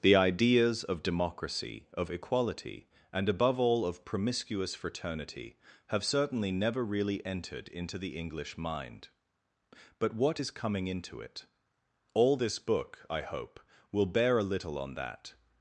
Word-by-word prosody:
The 100 +1 +10
ideas 115 +5 +6
of 85 -5 -3
democracy, 85 -1 -2
of - - -3
equality, 115 +7 -2 0.3
and 95 +2 +1
above 125 +6 +4
all 120 -2 +4
of 90 0 -4
promiscuous 105 -3 -2
fraternity 80 -4 -7 0.3
have 105 -2 0
certainly 120 -3 +2
never 115 +7 +1
really 100 -2 -1
entered 95 -2 -6
into 85 +2 -7
the 95 0 -6
English 80 -3 -7
mind. 80 -6 -7 0.9
But 110 0 0
what 145 +6 +2
is 140 - -2
coming 100 -5 -2
into 90 -2 -6
it? - - -12 0.7
All 135 +4 +7
this 120 -5 0
book, - - -2
I - - -2
hope, - - -8 0.3
will 100 -1 +3
bear 120 +6 +4
a 100 -4 +2
little 90 -7 -3
on 70 -1 -7
that. - - -8
100 Hz, 145 wpm, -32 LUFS, 90-115 Hz, 0.9 s, The